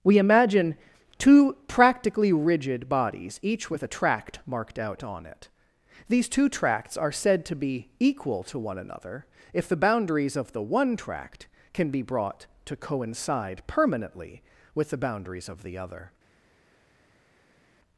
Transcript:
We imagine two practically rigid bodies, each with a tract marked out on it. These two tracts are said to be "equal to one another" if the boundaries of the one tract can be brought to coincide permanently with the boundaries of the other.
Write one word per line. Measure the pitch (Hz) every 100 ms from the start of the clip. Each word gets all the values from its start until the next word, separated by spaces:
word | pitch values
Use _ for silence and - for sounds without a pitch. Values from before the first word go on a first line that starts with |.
We | 185 202
imagine | 196 220 247 202 165 151 _ _ _ _
two | 269 285 277 - -
practically | - 247 254 214 - 208
rigid | 165 156 165 135 123 127
bodies, | 139 113 98 90 -
each | 196 220 -
with | 151
a | 135
tract | - 165 110 - - -
marked | 123 110 -
out | 110 95
on | 117 90 80
it. | - - _ _ _ _ - -
These | 247 233
two | - 285
tracts | - 139 110 - -
are | 151
said | - 208 190 -
to | 151
be | 139 127 - _
"equal | 135 277 147 98
to | 95 135
one | 110 95
another" | 98 - 90 120 - _ -
if | 175 -
the | 165
boundaries | 190 233 190 151 139 139
of | 120
the | 117
one | 104 214 262 226
tract | - 78 65 - - _ _
can | - 156
be | 135
brought | 113 127 98 - - _
to | - 147
coincide | - 143 113 110 - 127 98 92 -
permanently | - 302 127 101 - 82 104 _ _ _
with | - 151
the | 135
boundaries | 131 107 92 92 92
of | 90
the | 101 92
other. | 92 85 95 _ _ _ _ _ _ _ _ _ _ _ _ _ _ _ _ _ _